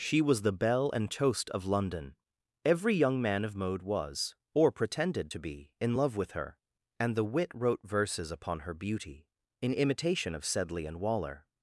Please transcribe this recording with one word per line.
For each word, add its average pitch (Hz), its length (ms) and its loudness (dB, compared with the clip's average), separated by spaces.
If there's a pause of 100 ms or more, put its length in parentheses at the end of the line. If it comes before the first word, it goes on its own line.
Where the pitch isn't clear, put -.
She - 180 2
was 143 220 4
the 104 100 4
belle 117 440 2
and 107 160 0
toast - 400 0
of 95 160 -4
London; 87 480 0 (500)
every 175 300 4
young 131 260 4
man 104 240 2
of 104 100 -6
mode 92 280 -2
was, 82 520 -4 (200)
or 147 160 6
pretended 117 600 -2
to 80 120 -10
be, 73 400 -10
in 117 160 0
love 127 220 0
with 95 160 -2
her; 71 260 -6 (400)
and 117 160 0
the 110 80 2
wit 123 320 -2
wrote 120 300 0
verses 98 480 -2
upon 82 340 -6
her 85 80 -6
beauty, 82 540 -8 (340)
in 123 100 0
imitation 139 600 0
of 73 100 -8
Sedley 85 400 -2
and 80 160 -8
Waller. 90 460 -2 (160)